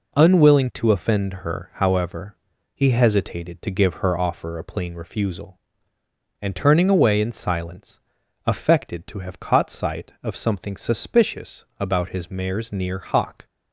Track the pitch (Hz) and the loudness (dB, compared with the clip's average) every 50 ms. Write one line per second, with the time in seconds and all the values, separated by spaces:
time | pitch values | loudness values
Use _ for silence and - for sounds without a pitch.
0 | _ _ _ 135 160 175 185 175 151 147 147 139 131 123 _ - - 113 104 92 | _ _ _ 4 6 6 6 8 8 8 6 6 2 -2 _ 0 2 2 2 2
1 | - - 110 101 98 95 92 90 - 85 90 92 90 _ _ - 101 95 95 92 | 2 0 0 0 0 -4 -6 -8 -8 -6 -6 -8 -10 _ _ 0 2 2 2 2
2 | 90 87 - 85 92 104 _ _ _ _ _ _ _ _ _ _ 139 135 120 120 | 0 -4 -6 -12 -12 -12 _ _ _ _ _ _ _ _ _ _ 0 2 4 4
3 | 123 113 104 101 92 - - 85 85 87 87 - - 104 95 101 98 92 - - | 4 4 4 2 0 -2 -10 -10 -10 -10 -12 -8 -8 -6 0 2 2 2 2 0
4 | - 92 90 - 90 87 82 - - 85 82 82 78 - - 101 90 87 85 85 | 0 0 0 0 -2 -4 -4 -6 -10 -8 -8 -8 -10 -8 -6 -6 -6 -6 -8 -10
5 | 82 _ - 110 101 98 85 82 85 92 - _ _ _ _ _ _ _ _ _ | -12 _ -4 -4 -2 -2 -4 -8 -12 -16 -18 _ _ _ _ _ _ _ _ _
6 | _ _ _ _ _ _ _ _ 104 98 98 - - 143 151 165 180 190 196 180 | _ _ _ _ _ _ _ _ -6 -6 -6 0 2 4 4 4 4 2 4 4
7 | 135 110 104 104 107 117 - - - - 87 85 85 85 87 92 _ - - _ | 4 4 4 2 0 -2 -4 -6 -4 -4 -4 -2 -4 -8 -12 -16 _ -20 -20 _
8 | _ _ _ _ _ _ _ _ _ - 104 - - - 165 156 - - 92 85 | _ _ _ _ _ _ _ _ _ -4 -4 -2 2 2 2 2 2 -6 -10 -10
9 | - - - 101 90 92 - - - - - 139 175 - - - - 80 80 85 | -10 -10 -12 -10 -10 -10 -12 -12 -4 0 0 0 0 -2 -8 -6 -4 -4 -4 -6
10 | - - _ _ - 117 - - - 117 104 92 - 101 98 - - - 117 - | -10 -14 _ _ -8 -8 -8 -4 -2 -4 -4 -2 -6 -10 -10 -8 -4 -4 -2 -2
11 | - - - 240 220 - - - 90 - - - _ _ _ _ 101 92 95 90 | -4 0 2 2 2 2 -4 -12 -14 -14 -16 -20 _ _ _ _ -2 0 0 -2
12 | 87 - - 92 85 - 95 92 92 95 92 107 113 - - 95 92 90 92 92 | -2 -2 -4 -8 -6 -6 -6 -6 -4 -4 -4 -4 -6 -6 -4 -4 -4 -4 -4 -6
13 | - - - 127 - - - _ - _ _ _ _ _ | -6 -2 -2 -2 -2 -2 -12 _ -20 _ _ _ _ _